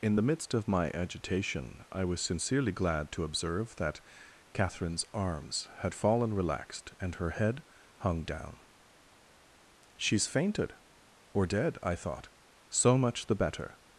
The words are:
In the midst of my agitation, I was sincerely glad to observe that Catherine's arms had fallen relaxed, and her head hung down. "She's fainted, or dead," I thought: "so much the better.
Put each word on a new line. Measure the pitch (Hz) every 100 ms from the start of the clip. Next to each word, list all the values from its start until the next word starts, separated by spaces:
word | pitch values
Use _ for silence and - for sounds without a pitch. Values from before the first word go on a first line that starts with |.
In | 110
the | 104
midst | 117 160 -
of | 120 104
my | 92 82
agitation, | 80 87 82 - 92 101 78 60 - -
I | 92 92
was | 87
sincerely | - 85 - 135 123
glad | 87 90 78 73
to | -
observe | 78 76 82 87 117 -
that | 80 - - - - - -
Catherine's | - 92 - 85 82 -
arms | 107 95 78 73 - - -
had | 95
fallen | - 104 117 117
relaxed, | 101 85 67 - - - -
and | 92 85
her | 85
head | - 110 135 - - - -
hung | 95 85
down. | 78 76 73 - - - - - - - - - - - - - - -
"She's | - 107 -
fainted, | 131 190 208 95 - - - - - -
or | 101 90
dead," | 101 156 -
I | - 87
thought: | 90 67 - - - - -
"so | - 123 131
much | 123 - -
the | 107
better. | 85 - - - -